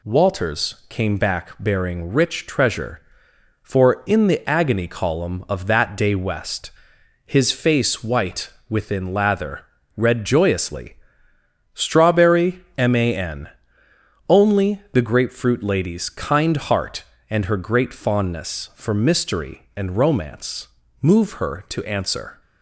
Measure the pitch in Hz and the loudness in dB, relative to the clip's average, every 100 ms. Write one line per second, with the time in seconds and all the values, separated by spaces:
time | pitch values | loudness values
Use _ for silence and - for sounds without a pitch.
0 | 107 123 185 - 87 73 - - _ - | 0 2 2 0 -6 -4 -8 -10 _ -2
1 | 110 101 104 90 - - 104 98 90 87 | 0 2 0 -2 -6 -6 -2 -2 -2 -6
2 | 85 120 170 - - - 127 - 62 - | -4 0 0 -2 -8 0 0 0 -10 -12
3 | _ _ _ _ _ _ _ 131 127 - | _ _ _ _ _ _ _ 6 6 4
4 | - 214 208 160 - 156 156 101 87 - | 0 2 4 2 0 0 0 0 -4 -4
5 | 90 82 87 90 - 98 92 113 107 98 | -4 -2 -4 -6 -4 -6 0 0 0 0
6 | 104 98 92 82 - - - - _ _ | 0 0 -4 -6 -10 -12 -14 -20 _ _
7 | _ _ _ 139 123 - 165 151 - - | _ _ _ 2 2 0 0 2 0 -4
8 | 110 120 95 - - _ _ 110 - 98 | -2 -2 -2 -6 -14 _ _ -4 -2 -6
9 | 92 98 101 95 73 71 _ _ _ - | -4 -2 0 -2 -6 -10 _ _ _ -2
10 | 113 120 98 127 185 107 - 69 60 - | 0 0 0 2 2 0 -4 -10 -14 -20
11 | _ _ _ _ _ _ _ - - 160 | _ _ _ _ _ _ _ -10 0 4
12 | 165 170 170 170 180 180 _ - 123 120 | 4 6 6 6 2 -4 _ -2 2 2
13 | 120 117 87 73 73 _ _ _ _ _ | 2 0 -4 -8 -12 _ _ _ _ _
14 | _ _ - 185 208 202 196 202 _ 127 | _ _ 4 6 6 4 2 -2 _ 0
15 | 113 123 127 - 123 120 101 98 87 85 | 2 2 0 0 0 0 0 -2 -2 -8
16 | - - - 147 160 151 - 107 65 - | -10 -10 -2 0 2 -2 0 0 0 -12
17 | - _ _ 107 95 104 90 120 127 - | -18 _ _ -4 -2 -4 0 0 0 -4
18 | 117 104 95 82 - - - _ - 104 | -2 0 -2 -4 -10 -12 -14 _ -4 0
19 | 123 175 - 92 67 - _ - 95 92 | 2 0 -2 -6 -6 -14 _ -8 -6 0
20 | 147 123 76 62 - - - _ _ _ | 2 0 -4 -12 -12 -14 -16 _ _ _
21 | 151 214 208 - 80 73 - - 95 101 | 4 4 2 -4 -6 -6 -8 -8 -6 -6
22 | 95 - - - _ _ | -4 -8 -10 -18 _ _